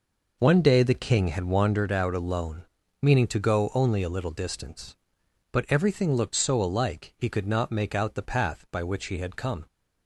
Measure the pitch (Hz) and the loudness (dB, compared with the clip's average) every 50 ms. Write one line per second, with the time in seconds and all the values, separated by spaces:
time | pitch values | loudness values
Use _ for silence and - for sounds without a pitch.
0 | _ _ _ _ _ _ _ _ 120 139 175 185 156 147 127 123 127 123 123 - | _ _ _ _ _ _ _ _ 4 6 6 6 6 6 6 6 4 4 2 -2
1 | - - 123 107 92 87 76 95 87 90 92 98 101 104 104 104 104 98 101 95 | 2 2 2 2 2 0 -2 -4 -2 0 2 2 4 4 2 0 0 0 0 -2
2 | 92 92 90 90 87 87 90 87 85 82 78 82 - _ _ _ _ _ _ _ | 0 -2 -2 -4 -2 -2 -2 -2 -4 -6 -8 -12 -16 _ _ _ _ _ _ _
3 | - 143 143 131 120 - - 110 101 117 107 107 104 104 - 127 131 123 110 101 | 4 4 6 4 4 2 0 -2 0 2 2 2 0 0 0 0 0 2 0 0
4 | 92 82 87 95 90 85 80 - 92 87 - - 85 - 78 - - - - _ | -2 -2 -4 -4 -4 -6 -6 -6 -8 -8 -8 -10 -12 -14 -14 -16 -18 -20 -20 _
5 | _ _ _ _ _ _ _ _ _ _ - 123 120 - 143 147 180 208 185 - | _ _ _ _ _ _ _ _ _ _ -4 -4 0 0 0 2 2 0 0 0
6 | 196 165 135 120 110 - - - - - 135 120 98 90 90 110 131 104 85 - | 0 0 2 2 0 -2 -2 -4 -2 0 0 0 0 0 0 0 -2 -2 -4 -8
7 | - - _ _ - 113 - 110 92 101 110 110 123 - 117 107 107 95 - 101 | -16 -20 _ _ -6 -4 -2 -4 -2 0 -2 -2 -2 -2 -2 -4 -2 -2 -2 -2
8 | 107 107 - - - - - 127 113 82 78 - - _ - 87 87 87 98 95 | -2 -2 -4 -8 -8 -4 -2 -2 -2 -2 -4 -8 -14 _ -6 -6 -4 -4 -4 -6
9 | - - 98 87 90 90 - - - 131 113 87 - _ _ _ _ _ _ _ | -6 -8 -6 -6 -6 -8 -8 -8 -6 -6 -6 -6 -10 _ _ _ _ _ _ _
10 | _ | _